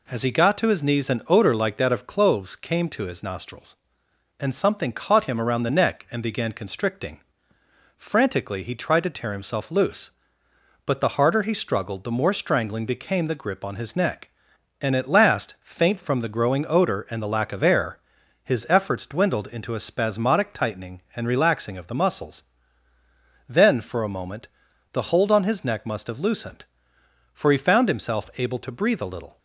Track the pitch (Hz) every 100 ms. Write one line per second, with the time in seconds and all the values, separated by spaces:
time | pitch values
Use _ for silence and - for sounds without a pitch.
0 | - 120 131 127 180 202 226 190 143 143
1 | 135 120 - 190 190 113 110 - 131 120
2 | - - 202 113 92 - - 170 170 -
3 | 92 87 98 92 - - - - _ _
4 | _ _ _ _ 139 123 202 214 135 -
5 | - 214 175 117 117 120 117 156 156 -
6 | - 117 113 110 113 - 101 - 196 190
7 | 80 78 _ _ _ _ _ _ _ _
8 | - 214 269 135 - 98 92 120 - 160
9 | 170 - 113 101 98 110 - 175 175 -
10 | - _ _ _ _ _ _ _ - 135
11 | 127 - 147 214 196 214 - 110 92 95
12 | 117 120 156 202 - 143 110 110 110 120
13 | - 190 156 156 107 95 98 98 117 -
14 | 170 - - _ _ _ _ _ 139 131
15 | 127 185 208 101 - - - - 170 202
16 | - 131 113 110 117 139 - 165 165 101
17 | - 113 107 110 107 98 156 147 92 -
18 | _ _ _ _ - 123 - 185 - 117
19 | - 143 196 117 101 117 107 113 - -
20 | 113 104 117 160 208 - 120 92 92 90
21 | _ - 117 123 160 156 - 92 87 120
22 | 185 - - - _ _ _ _ _ _
23 | _ _ _ _ - 127 208 131 - 120
24 | 107 95 90 107 - _ _ _ _ 131
25 | - 170 202 208 190 214 127 110 110 107
26 | - 117 196 220 104 - - _ _ _
27 | _ _ _ - 147 139 - 208 240 127
28 | - 110 - - 123 123 - 120 220 233
29 | 95 90 - _